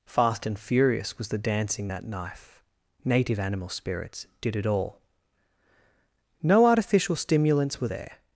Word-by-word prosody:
Fast 115 -2 +1
and 110 -2 -4
furious 115 -1 +1
was 115 -3 -7
the 105 - -2
dancing 105 -2 -2
that 95 -1 -8
knife. 90 -5 -11 0.4
Native 120 -3 +2
animal 95 -2 -4
spirits - - -7
did 115 -2 -3
it 105 - -3
all. 100 -3 -2 1.4
No 205 +9 +7
artificial 200 -6 +4
stimulants 150 -4 +2
were 120 - 0
there. 115 - -8
115 Hz, 135 wpm, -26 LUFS, 100-140 Hz, 1.4 s, No